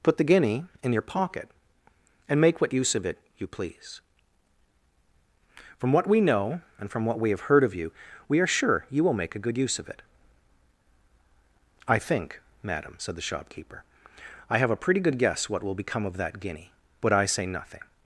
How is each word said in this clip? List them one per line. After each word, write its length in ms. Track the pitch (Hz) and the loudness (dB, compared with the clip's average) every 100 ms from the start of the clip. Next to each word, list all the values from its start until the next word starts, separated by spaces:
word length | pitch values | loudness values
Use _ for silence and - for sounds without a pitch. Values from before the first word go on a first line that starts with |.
Put 140 | - 156 | 2 2
the 60 | |
guinea 400 | 151 185 120 117 175 _ | 4 4 4 -2 -6 _
in 120 | 127 | -2
your 100 | 113 | -2
pocket 460 | - 190 185 - - _ _ _ _ _ _ _ - | -2 -4 -4 -6 -16 _ _ _ _ _ _ _ -2
and 140 | 147 | 4
make 180 | 160 165 | 4 4
what 140 | 156 | 0
use 220 | 131 127 | 0 0
of 100 | 110 | -2
it 140 | 90 - _ _ | -4 -8 _ _
you 80 | |
please. 560 | 95 - 90 - - - _ _ _ _ _ _ _ _ _ _ _ _ _ _ _ - - - | -12 -8 -10 -10 -20 -20 _ _ _ _ _ _ _ _ _ _ _ _ _ _ _ -20 -20 -4
From 160 | 127 | 2
what 140 | 151 185 | 2 4
we 140 | 220 | 4
know 400 | 185 107 101 170 _ - | 4 2 0 -6 _ -12
and 100 | 101 | -8
from 160 | 120 | -2
what 140 | 113 110 | -2 0
we 100 | 110 | 0
have 120 | 95 | 0
heard 220 | - 143 | 6 6
of 120 | 127 | 6
you, 160 | 92 80 - - - - | -2 -8 -10 -20 -20 -2
we 120 | 151 | 0
are 80 | 180 | 2
sure 380 | - 254 92 - | 0 2 0 0
you 140 | 139 | 0
will 100 | 175 | 0
make 220 | 110 85 107 | 0 -4 -4
a 100 | 113 | -4
good 120 | 117 | -2
use 220 | 131 - | -2 -4
of 100 | 90 | -8
it." 120 | - _ _ _ _ _ _ _ _ _ _ _ _ _ _ _ _ _ _ - | -16 _ _ _ _ _ _ _ _ _ _ _ _ _ _ _ _ _ _ -2
"I 140 | 113 | 0
think, 400 | - 143 82 - _ _ | 0 -2 -2 -14 _ _
madam," 340 | 104 78 - - | -6 -6 -8 -12
said 160 | - | -10
the 120 | 85 - | -8 -6
shopkeeper, 580 | 78 78 - - - _ _ - - - - - | -8 -8 -16 -16 -20 _ _ -20 -20 -20 -20 -2
"I 80 | 110 | 2
have 120 | 123 | 2
a 120 | 117 | 2
pretty 180 | - 185 | 2 2
good 160 | 180 127 | 2 2
guess 320 | 117 82 - | 0 0 -4
what 140 | 98 | -4
will 120 | 101 | -4
become 300 | 98 98 120 | -6 -6 -4
of 120 | 104 90 | -4 -4
that 240 | 82 98 | -6 -6
guinea, 320 | 98 76 - _ _ _ | -12 -12 -16 _ _ _
but 120 | 113 | 2
I 120 | 101 | 4
say 220 | 98 - 92 | 2 -2 -4
nothing." 340 | 92 - - - _ | -6 -10 -20 -20 _